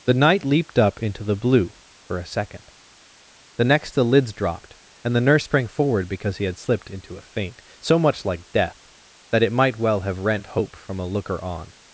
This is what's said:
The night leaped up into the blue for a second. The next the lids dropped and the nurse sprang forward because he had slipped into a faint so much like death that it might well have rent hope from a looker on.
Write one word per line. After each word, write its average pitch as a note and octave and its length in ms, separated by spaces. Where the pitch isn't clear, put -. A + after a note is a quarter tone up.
The B2 100
night D#3 280
leaped C#3+ 360
up G#2 240
into G#2 200
the G#2 120
blue A2 380
for - 160
a F2 80
second. - 460
The A#2+ 80
next C#3+ 280
the C3 100
lids A#2+ 300
dropped E2+ 420
and A#2+ 120
the A#2+ 60
nurse D3 220
sprang B2+ 260
forward A2+ 400
because G2 300
he G2+ 80
had F2+ 120
slipped - 320
into F#2 280
a - 40
faint - 400
so E3 200
much D3+ 240
like F2+ 280
death - 380
that A2+ 140
it G#2+ 80
might B2 260
well A2 240
have F#2 180
rent G2+ 280
hope - 280
from F#2+ 240
a F2+ 80
looker F#2+ 340
on. E2 320